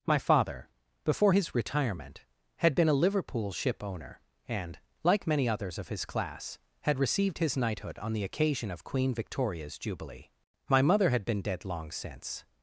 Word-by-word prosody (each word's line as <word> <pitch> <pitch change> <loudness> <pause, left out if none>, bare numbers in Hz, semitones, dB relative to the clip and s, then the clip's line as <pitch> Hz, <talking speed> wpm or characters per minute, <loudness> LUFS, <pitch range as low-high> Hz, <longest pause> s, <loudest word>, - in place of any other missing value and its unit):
My - - +5
father, - - +3 0.4
before 205 - +5
his 190 -6 +2
retirement, 110 - -2 0.3
had 165 -2 +5
been 165 +4 +4
a 155 - +5
Liverpool 140 - +1
ship 120 +4 -2
owner, 90 -9 -8 0.3
and, 85 -2 -5 0.2
like 180 +3 +4
many 145 -6 +2
others 100 -6 -2
of - - -7
his - - -3
class, - - -5 0.3
had 145 -2 +1
received 195 +7 +2
his 155 -6 +1
knighthood 115 -4 -2
on 110 +1 -4
the 105 -2 -1
occasion 130 0 0
of 85 - -9
Queen 130 -1 0
Victoria's 105 - -4
Jubilee. - - -8 0.4
My 135 -1 +7
mother 185 +7 +5
had 125 -5 +1
been 105 -4 0
dead 95 -2 -4
long 80 -4 -6
since. - - -7
125 Hz, 170 wpm, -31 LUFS, 100-155 Hz, 0.4 s, My